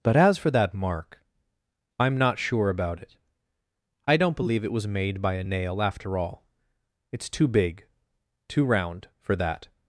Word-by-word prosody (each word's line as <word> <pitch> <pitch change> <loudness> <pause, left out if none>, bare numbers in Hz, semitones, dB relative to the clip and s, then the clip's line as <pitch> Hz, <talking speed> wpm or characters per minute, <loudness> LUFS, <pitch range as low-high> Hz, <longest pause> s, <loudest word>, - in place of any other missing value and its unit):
But 115 +1 +4
as 185 +5 +8
for 155 - 0
that 105 -8 +3
mark, 90 -5 -6 0.8
I'm 130 +2 +3
not 130 -2 +3
sure 110 -5 +1
about 90 -3 -3
it; - - -21 0.9
I 150 +1 +7
don't 175 -1 +2
believe 115 -5 -1
it - - -3
was 110 -3 -2
made 95 -1 -3
by 95 -2 0
a 95 - -5
nail 95 +1 -3
after 100 -1 -2
all; 85 -2 -5 0.7
it's - - -7
too 155 - +2
big, 100 -5 +1 0.6
too 145 - +2
round, 95 -6 0
for 100 - -1
that. 85 -3 -4
100 Hz, 170 wpm, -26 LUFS, 95-125 Hz, 0.9 s, as